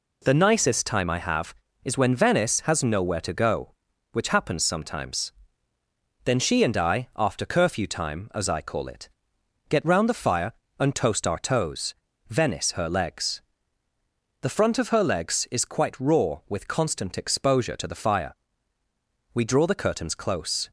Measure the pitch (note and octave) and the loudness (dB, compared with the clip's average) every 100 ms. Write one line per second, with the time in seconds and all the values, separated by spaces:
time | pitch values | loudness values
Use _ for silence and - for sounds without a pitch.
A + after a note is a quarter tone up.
0 | _ _ C3 C#3+ G3 A3+ C3+ A#2 - G#2 | _ _ 2 4 6 4 2 0 0 0
1 | F2 E2+ E2+ D#2+ E2 - _ _ - B2+ | 0 -2 -2 -4 -4 -12 _ _ -6 0
2 | B2+ B2 A3+ F3 G#2+ - - D#3 B2 G#2 | 2 4 4 4 2 -2 0 0 2 0
3 | F2+ E2 - F2 A2+ E2+ B1+ _ _ _ | 0 -2 -4 0 0 0 -4 _ _ _
4 | _ A#2 - G3+ - E2+ - E2 D2 D#2 | _ -6 0 0 0 -2 -2 -2 -6 -8
5 | C2 - - _ - _ _ _ _ _ | -6 -8 -8 _ -20 _ _ _ _ _
6 | _ _ - B2 - B3 E3+ G2+ E2+ G#2 | _ _ 0 0 2 2 4 2 2 0
7 | B2 - G#2 - - F3 F3 - F#2+ - | -4 -2 -2 -2 -2 2 2 0 -6 -4
8 | D#2+ D#2 G#2+ - F#2 D#2 - D#2 B1+ - | -6 -6 -8 -4 -2 -2 -4 -6 -6 -12
9 | - _ _ _ _ _ _ D3+ D#3 F#3 | -20 _ _ _ _ _ _ 0 4 4
10 | A3+ A3+ - E2+ F#2 _ _ - C#3+ - | 2 0 0 0 -2 _ _ -2 -2 2
11 | A#2+ G2+ F#2+ D#2+ - C3 E2 C2+ - - | 0 2 -2 -2 0 0 0 -6 -10 -12
12 | _ _ _ G#2+ D#3 D2+ - - E2 F#2 | _ _ _ 0 0 0 -4 -2 -2 0
13 | E2 - - - _ _ _ _ _ _ | -2 -4 -8 -8 _ _ _ _ _ _
14 | _ _ _ _ C3+ - A3 A#3 A3+ A3+ | _ _ _ _ -4 2 2 2 2 2
15 | F3 F2+ E2 - - B2 - - D3 - | 2 0 -2 -4 -4 -4 -4 0 -2 0
16 | C3 D#3+ F2+ C#2+ _ G2 - - D#3+ - | 2 2 2 -4 _ -6 -4 -2 -2 -2
17 | F#2+ - - - C3+ C3 A2 C2 D#2+ E2 | -6 -6 -4 -2 2 2 0 -6 -8 -2
18 | A2+ G2+ C2+ - _ _ _ _ _ _ | 0 0 -2 -12 _ _ _ _ _ _
19 | _ _ _ A#2+ A2+ C3 E3+ G3 - D#2+ | _ _ _ -2 2 2 2 0 -2 -2
20 | E2 - - F2+ - - - | -6 -6 -4 -4 -4 -6 -6